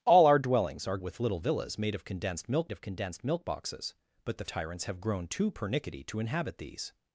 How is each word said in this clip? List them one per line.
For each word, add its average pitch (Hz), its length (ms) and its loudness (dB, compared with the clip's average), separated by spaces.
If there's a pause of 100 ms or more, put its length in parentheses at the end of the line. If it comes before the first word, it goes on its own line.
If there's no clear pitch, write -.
All 180 220 10
our 147 140 8
dwellings 120 480 2
are 98 140 -2
with 92 180 -6
little 113 180 2
villas 120 400 -2
made 107 160 -2
of 95 100 -8
condensed 92 460 -6
milk 156 220 0
of 98 100 -8
condensed 95 440 -8
milk 165 220 -2
boxes, - 500 -8 (300)
but 117 120 -6
the 98 80 -8
tyrants 87 380 -6
have 92 160 -6
grown 95 260 -2
too 208 260 -2
pernickety 98 540 -4
to - 160 -6
inhabit 120 380 -4
these. - 340 -12 (240)